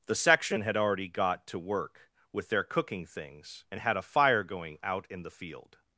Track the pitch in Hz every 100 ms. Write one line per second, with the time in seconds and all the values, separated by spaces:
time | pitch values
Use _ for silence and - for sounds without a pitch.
0 | - 110 170 160 - 113 104 107 104 95
1 | 95 104 95 87 - 95 87 101 80 -
2 | - _ _ 101 - 196 - 170 - 98
3 | 82 - 73 73 - - _ 95 113 98
4 | - 147 139 113 92 95 82 76 98 95
5 | - 92 82 - 90 65 - _ _